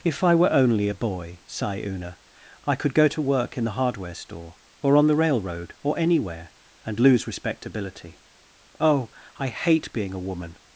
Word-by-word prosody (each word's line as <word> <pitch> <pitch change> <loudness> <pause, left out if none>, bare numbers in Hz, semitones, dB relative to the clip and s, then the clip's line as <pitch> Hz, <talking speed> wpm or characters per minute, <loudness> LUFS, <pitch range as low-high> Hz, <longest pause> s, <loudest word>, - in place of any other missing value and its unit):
"If 170 0 -1
I 175 -1 +6
were 170 +2 +5
only 115 -6 +4
a 105 - -1
boy," 90 -5 -6
sigh 100 -1 -5
Una, 90 -3 -8 0.5
"I - - +2
could 145 -3 -2
go 155 -1 +7
to 155 - -4
work 135 -4 0
in 120 - -1
the 115 - -2
hardware 105 -8 -3
store 85 +1 -13 0.3
or 140 0 +4
on 150 +1 +7
the 150 -1 +4
railroad 95 - -1
or 145 +1 -1
anywhere, 95 - 0 0.3
and 110 +1 -4
lose 125 -1 +6
respectability. 100 -3 -7 0.6
Oh, 145 -6 +3 0.3
I 135 - -2
hate 160 +6 +1
being 100 -5 -4
a 95 - -6
woman." 90 -2 -8
115 Hz, 180 wpm, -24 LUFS, 95-145 Hz, 0.6 s, go